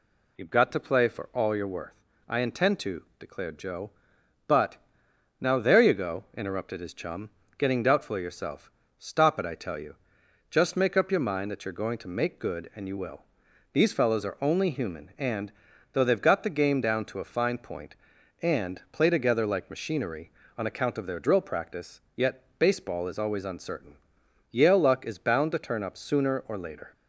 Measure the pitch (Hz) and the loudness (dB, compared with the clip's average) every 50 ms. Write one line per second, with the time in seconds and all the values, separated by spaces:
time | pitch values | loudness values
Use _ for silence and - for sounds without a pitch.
0 | _ _ _ _ _ _ _ - 95 82 - 120 127 - - 151 - - 139 127 | _ _ _ _ _ _ _ -16 -12 0 2 2 2 4 0 -6 -2 2 2 2
1 | 120 113 - - 76 _ - 127 113 107 107 104 101 98 92 87 73 - _ _ | 2 2 0 -6 -14 _ -2 0 0 0 0 0 -2 -2 -4 -6 -8 -10 _ _
2 | _ _ _ _ _ _ 117 120 123 117 - - 180 202 202 - - 101 90 78 | _ _ _ _ _ _ -2 -2 -2 -2 0 2 2 2 2 0 -4 -6 -6 -6
3 | _ _ _ _ - - - - 92 82 76 76 - 95 90 87 101 107 _ _ | _ _ _ _ -20 -14 -8 -8 -8 -8 -8 -8 -8 -8 -6 -6 -8 -10 _ _
4 | _ _ _ _ _ _ _ _ _ - 151 127 107 - - _ _ _ _ _ | _ _ _ _ _ _ _ _ _ 2 4 4 4 2 -4 _ _ _ _ _
5 | _ _ _ _ _ _ _ _ 131 131 131 131 101 123 165 226 247 196 113 92 | _ _ _ _ _ _ _ _ 0 0 0 2 4 6 6 8 6 6 4 2
6 | 92 85 82 90 - _ - - 104 98 95 95 - - 95 85 87 85 - - | -2 -4 -6 -8 -10 _ -10 -8 -6 -4 -4 -6 -6 -6 -10 -8 -8 -10 -12 -12
7 | - 87 82 92 107 107 _ _ _ _ _ - 143 131 131 123 110 127 139 - | -10 -8 -8 -8 -10 -12 _ _ _ _ _ -2 0 0 2 2 4 4 2 2
8 | - - 107 95 90 90 - - 92 82 71 - - _ _ _ _ _ _ _ | 0 -4 -6 -4 -4 -6 -8 -8 -8 -8 -8 -10 -16 _ _ _ _ _ _ _
9 | - - - 160 156 156 - - 87 85 82 - - 92 82 76 76 76 - _ | -18 -6 2 4 4 4 4 0 -6 -6 -8 -8 -8 -8 -8 -8 -8 -12 -16 _
10 | _ _ _ _ _ _ _ _ _ _ - 156 180 - - 185 190 185 - 190 | _ _ _ _ _ _ _ _ _ _ 2 2 2 2 2 0 0 2 2 0
11 | 185 - 196 175 131 104 98 95 98 104 101 - - 98 87 90 107 113 120 110 | 0 2 -2 0 0 0 -2 -2 -4 -6 -6 -8 -8 -10 -6 -4 -4 -4 -4 -6
12 | - 95 87 104 135 175 - _ - 101 87 85 82 - _ 107 98 92 98 101 | -8 -8 -4 -2 -2 -4 -4 _ -4 -4 -4 -4 -8 -10 _ -10 -8 -8 -6 -6
13 | 113 82 69 - _ _ _ _ _ _ _ _ _ _ _ 135 202 214 - - | -8 -8 -10 -16 _ _ _ _ _ _ _ _ _ _ _ 2 2 2 2 2
14 | 127 113 110 110 101 98 - _ 131 147 165 185 196 180 135 147 127 98 82 76 | 2 2 2 0 -2 -6 -6 _ 0 0 2 2 0 0 0 -2 -4 -4 -4 -8
15 | 71 - - - 139 127 113 101 104 104 _ _ _ _ _ _ _ _ _ 135 | -14 -18 -10 -6 -4 -4 -4 -4 -6 -8 _ _ _ _ _ _ _ _ _ 0
16 | 131 120 120 107 - 160 190 - - 214 151 147 147 143 139 135 113 113 110 110 | 4 4 2 4 6 4 4 4 0 -4 0 2 2 2 2 2 0 0 0 -2
17 | 104 - - 98 90 - - 120 120 120 120 120 - - 85 76 73 78 - _ | -4 -6 -8 -8 -8 -6 -4 -2 -2 -2 -2 -6 -8 -12 -12 -12 -12 -14 -18 _
18 | _ _ _ _ _ _ _ _ - 175 160 120 95 90 95 - - _ - - | _ _ _ _ _ _ _ _ 0 0 0 0 0 -4 -6 -10 -14 _ 0 2
19 | 156 170 170 160 123 123 117 113 110 104 101 92 - _ - - - - 156 151 | 2 4 4 2 2 2 2 2 2 0 -2 -2 -4 _ -12 -12 -6 -4 -4 -4
20 | 110 87 80 78 80 _ _ _ _ - _ - 113 107 - - 135 120 113 - | -4 -4 -8 -10 -14 _ _ _ _ -16 _ -6 -6 -6 -2 -2 -2 -2 -2 -4
21 | 98 87 90 82 - 139 185 196 - - - 85 82 - - 87 87 - - - | -6 -6 -6 -2 2 2 2 2 2 -2 -6 -6 -6 -6 -10 -12 -12 -12 -18 -20
22 | _ _ _ - 123 131 - - _ _ _ _ 156 185 196 - - 104 87 87 | _ _ _ 0 0 0 0 -4 _ _ _ _ 2 2 2 0 -4 -6 -4 -2
23 | 87 90 92 104 107 107 104 101 95 98 90 82 - - 87 - - 76 71 _ | -2 -4 -2 -2 -2 -2 -2 -2 -4 -6 -8 -8 -8 -10 -10 -10 -10 -18 -20 _
24 | _ _ _ _ _ _ _ _ _ _ - 117 143 170 196 196 160 131 131 - | _ _ _ _ _ _ _ _ _ _ 4 6 6 6 6 6 6 4 4 4
25 | - 120 104 - _ 117 117 131 151 160 160 156 - - 123 107 101 92 - - | 0 -10 -10 -4 _ 2 4 4 2 0 -2 -4 -4 -4 -4 -4 -4 -6 -8 -10
26 | - - 151 143 139 135 135 131 - - 110 98 87 80 76 - - - _ _ | -4 0 0 2 2 0 -2 -4 -4 -6 -8 -6 -6 -8 -10 -12 -16 -20 _ _
27 | _ | _